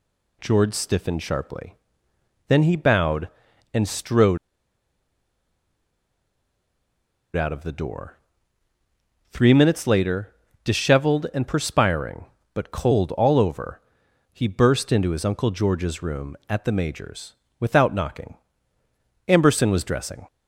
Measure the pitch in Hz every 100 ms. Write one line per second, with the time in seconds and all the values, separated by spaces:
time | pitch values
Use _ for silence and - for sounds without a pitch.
0 | _ _ _ _ - 107 107 - - 95
1 | - 85 - 69 - - - _ _ _
2 | _ _ _ _ _ 139 156 170 143 104
3 | 82 78 80 _ _ _ _ 117 104 -
4 | - 117 104 90 _ _ _ _ _ _
5 | _ _ _ _ _ _ _ _ _ _
6 | _ _ _ _ _ _ _ _ _ _
7 | _ _ _ 87 78 73 82 73 73 50
8 | - _ _ _ _ _ _ _ _ _
9 | _ _ _ - 120 131 151 160 131 104
10 | 92 92 104 _ _ _ - 107 - 135
11 | 151 151 - 139 127 156 - - 104 80
12 | 62 50 - _ _ - - - 123 120
13 | 85 - 123 147 95 71 50 - _ _
14 | _ _ _ _ 113 92 123 135 - 113
15 | 90 80 101 101 120 90 101 90 87 80
16 | 85 71 71 69 - 107 - 101 82 71
17 | 50 - - _ _ _ 120 147 127 98
18 | 76 - - - _ _ _ _ _ _
19 | _ _ - 175 151 - 110 95 - 71
20 | - - - _